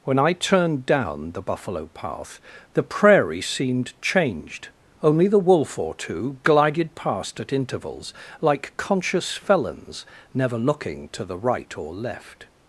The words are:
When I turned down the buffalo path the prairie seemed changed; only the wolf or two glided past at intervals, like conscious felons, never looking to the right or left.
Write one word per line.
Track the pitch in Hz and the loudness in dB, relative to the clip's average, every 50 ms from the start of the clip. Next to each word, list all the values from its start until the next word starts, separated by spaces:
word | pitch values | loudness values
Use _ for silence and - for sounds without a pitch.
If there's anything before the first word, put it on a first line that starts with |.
| _ | _
When | 143 131 | 2 2
I | 135 139 165 180 | 4 4 2 2
turned | - - - 196 185 175 165 156 135 127 | 0 2 2 4 4 4 2 0 -2 0
down | - 156 139 113 80 73 76 76 82 85 | 2 2 2 2 -2 -6 -6 -8 -8 -10
the | 98 | -8
buffalo | 90 - 92 - - - 95 78 78 | -6 -6 -6 -6 -6 -8 -8 -8 -8
path | 76 _ - - 85 65 - - - - - _ - - - - _ _ | -10 _ -10 -10 -10 -8 -10 -12 -16 -18 -20 _ -20 -20 -20 -20 _ _
the | 160 131 | -4 -4
prairie | - - - - 208 202 165 110 85 80 92 | -2 0 6 8 8 8 8 6 2 -2 -4
seemed | - - - - 143 127 127 123 127 - - _ | -6 -6 -4 -2 -2 0 0 -2 -2 -4 -8 _
changed; | - - - 196 165 127 92 76 71 - - - - - _ _ _ _ _ _ - | -6 0 2 2 2 2 -2 -6 -10 -12 -14 -16 -16 -18 _ _ _ _ _ _ 2
only | 156 151 160 180 | 4 4 6 4
the | 202 214 208 | 6 4 4
wolf | 175 175 190 160 127 - - | 6 6 6 4 4 0 -4
or | - 85 80 78 | -6 -6 -6 -6
two | - - - 95 82 107 139 139 131 - | -10 -8 -8 -6 -6 -6 -6 -8 0 2
glided | - 151 147 147 156 151 170 165 160 _ | 4 6 6 6 4 2 -2 -4 -4 _
past | - - 160 113 95 85 - - - | -6 -4 -2 -2 -2 -4 -8 -8 -10
at | 113 - 135 | -6 -4 -2
intervals, | 135 131 - - 92 - 76 62 - - - - - - - - - | -2 -2 -4 -6 -8 -8 -10 -12 -12 -14 -16 -16 -18 -20 -20 -10 -2
like | - 151 147 139 - - _ | 0 0 0 0 -4 -12 _
conscious | - - - 202 185 175 - - 175 - - - | -10 -2 0 0 0 0 0 -2 -2 -2 -4 -8
felons, | - - - 196 175 120 87 - - - - 92 - - - - - - _ - | -8 0 2 2 2 2 -2 -6 -10 -14 -14 -16 -16 -16 -18 -20 -20 -20 _ -2
never | 127 131 123 120 113 | -2 -2 0 0 0
looking | 117 139 147 - - 92 76 71 73 73 | 0 0 0 0 -4 -8 -8 -8 -12 -14
to | - - 107 | -10 -12 -8
the | 90 92 90 | -8 -8 -4
right | 107 123 117 78 65 _ - 98 | -2 -2 -2 -2 -6 _ -12 -10
or | 80 78 85 | -10 -10 -8
left. | 98 117 117 87 - - - - _ - _ _ _ _ | -8 -8 -8 -10 -12 -16 -20 -20 _ -20 _ _ _ _